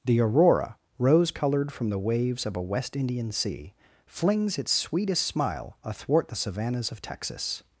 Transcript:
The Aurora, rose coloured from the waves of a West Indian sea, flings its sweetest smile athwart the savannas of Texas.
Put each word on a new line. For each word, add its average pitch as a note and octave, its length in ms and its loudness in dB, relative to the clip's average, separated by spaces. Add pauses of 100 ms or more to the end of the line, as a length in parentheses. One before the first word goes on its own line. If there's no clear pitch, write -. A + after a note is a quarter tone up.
The A#2 160 4
Aurora, A#2 580 4 (200)
rose D#3+ 320 6
coloured C#3+ 420 0
from A2+ 180 -2
the G2+ 100 -2
waves A#2+ 480 -2
of F#2 100 -4
a F#2 40 -2
West G2+ 340 -4
Indian B2 360 -2
sea, D#2 420 -6 (340)
flings G#3 500 0
its C3+ 140 -4
sweetest F#3+ 520 -2
smile E2 600 -4
athwart - 460 0
the A2+ 60 -10
savannas A2+ 560 -4
of G#2+ 120 -14
Texas. - 580 -8 (180)